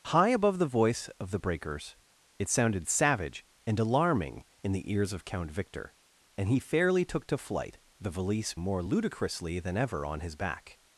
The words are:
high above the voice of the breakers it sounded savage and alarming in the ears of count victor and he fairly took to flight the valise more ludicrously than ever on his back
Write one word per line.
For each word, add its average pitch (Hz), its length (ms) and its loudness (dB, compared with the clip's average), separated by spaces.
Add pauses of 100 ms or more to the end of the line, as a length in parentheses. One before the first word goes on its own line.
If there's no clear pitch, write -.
high 180 220 6
above 202 300 4
the 175 60 6
voice 120 440 4 (100)
of 95 120 -6
the 101 80 0
breakers 80 560 -4 (420)
it 98 120 -2
sounded 107 400 2
savage 117 560 0 (200)
and 110 140 0
alarming 117 640 2 (180)
in 98 120 0
the 95 180 -4
ears 101 220 0
of 90 120 -10
count 87 260 -6
victor - 420 -8 (440)
and 98 120 0
he 127 100 4
fairly 180 460 2
took - 220 -6
to 143 100 0
flight - 400 -6 (220)
the 101 100 -4
valise 95 500 -2
more 90 240 -2
ludicrously 90 800 -2
than 90 180 -4
ever 95 280 -2
on 76 140 -4
his 80 160 -8
back - 440 -8 (180)